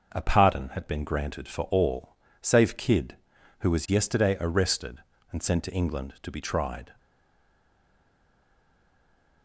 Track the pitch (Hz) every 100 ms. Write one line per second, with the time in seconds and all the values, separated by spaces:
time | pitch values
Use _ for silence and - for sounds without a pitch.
0 | _ - - 107 98 71 67 95 - 76
1 | 73 76 73 - - - 78 95 80 64
2 | - _ _ _ - 117 113 - - 101
3 | 62 - _ _ - _ 98 82 - 95
4 | - 110 101 98 85 90 92 - 62 62
5 | _ _ _ 85 - 87 - 92 85 71
6 | 67 - - - - 85 69 60 64 -
7 | _ _ _ _ _ _ _ _ _ _
8 | _ _ _ _ _ _ _ _ _ _
9 | _ _ _ _